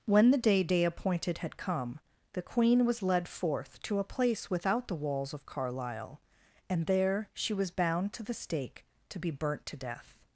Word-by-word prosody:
When 210 +4 +9
the 280 - +5
day 210 -6 +5
day 175 0 +3
appointed 175 0 0
had 165 - -6
come, 145 -7 -3 0.3
the 180 - -3
Queen 240 +4 +4
was 235 -3 0
led 180 -1 +2
forth 160 -6 -4
to 205 -2 0
a - - +1
place 240 +2 0
without 195 +7 0
the 180 - -3
walls 140 -2 -3
of 145 -3 -10
Carlisle, 125 -1 -5 0.5
and 170 -3 -1
there 190 +2 +2
she 215 - -1
was 195 -2 0
bound 175 +2 0
to 225 - -7
the 240 - -4
stake 150 - -6 0.2
to 190 - -8
be 170 - -2
burnt 150 0 -3
to 150 - -7
death. 125 -3 -9
180 Hz, 190 wpm, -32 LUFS, 150-205 Hz, 0.5 s, When